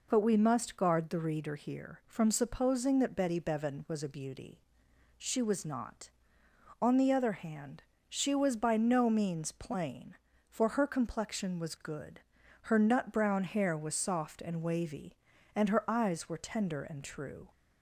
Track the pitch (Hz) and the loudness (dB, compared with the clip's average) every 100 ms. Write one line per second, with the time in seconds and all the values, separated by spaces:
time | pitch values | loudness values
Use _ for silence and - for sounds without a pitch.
0 | _ 226 214 214 220 233 - - 185 165 | _ 4 6 6 6 4 0 0 2 2
1 | 160 170 160 156 151 147 - 143 - - | 0 -4 -2 -4 -6 -8 -10 -10 -12 -18
2 | _ - 220 - 240 - 254 262 254 269 | _ 2 2 2 -2 0 0 2 2 2
3 | 247 175 180 170 165 151 151 139 151 156 | 2 0 -2 -2 -2 -2 -4 -6 -8 -6
4 | 147 143 135 127 - - _ _ _ _ | -6 -8 -10 -10 -16 -20 _ _ _ _
5 | _ _ - 262 220 190 156 127 110 _ | _ _ -4 -2 0 -2 -2 -6 -8 _
6 | - _ _ _ _ _ - - 226 262 | -20 _ _ _ _ _ -20 0 4 6
7 | 262 269 247 190 165 151 147 165 _ _ | 4 4 2 -2 -8 -10 -14 -16 _ _
8 | _ - 285 277 277 226 233 220 233 247 | _ -4 0 2 2 2 2 4 4 4
9 | 240 220 202 165 156 - - 196 151 123 | 4 2 0 -2 -8 -12 -8 -4 -4 -6
10 | - - _ _ _ - 220 - 285 269 | -16 -20 _ _ _ 0 2 2 0 2
11 | 233 - 208 - 196 175 165 - - 151 | -2 -2 -6 -6 -6 -4 -6 -8 -10 -10
12 | - - _ _ _ - - 220 214 254 | -10 -18 _ _ _ -20 2 6 6 4
13 | - 220 208 196 180 214 190 156 156 - | 2 0 2 0 0 0 0 0 -4 -4
14 | - 175 151 - 170 170 165 170 165 147 | -2 -4 -4 -10 -6 -4 -2 -2 -4 -8
15 | 175 _ _ _ _ 202 208 220 - 226 | -14 _ _ _ _ 0 4 2 2 0
16 | 214 165 - 160 - 226 190 147 - 143 | 0 -2 -6 -10 -6 -4 -2 -4 -8 -12
17 | 143 - 143 - - _ _ _ | -12 -10 -10 -12 -16 _ _ _